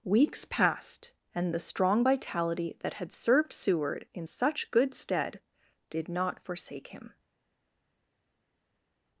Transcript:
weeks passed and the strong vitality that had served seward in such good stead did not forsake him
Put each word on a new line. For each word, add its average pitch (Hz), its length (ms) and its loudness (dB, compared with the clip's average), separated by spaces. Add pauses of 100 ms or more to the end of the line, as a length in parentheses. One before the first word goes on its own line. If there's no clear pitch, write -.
weeks 220 420 4
passed - 680 0 (240)
and 175 180 0
the 165 60 0
strong 190 440 2
vitality 175 800 0
that - 140 -4
had 170 160 -8
served 277 400 2
seward 160 600 0
in 165 140 -6
such - 460 -2
good 269 240 2
stead - 460 -2 (480)
did 165 220 -4
not 180 340 -4
forsake - 440 -8
him - 260 -16 (2000)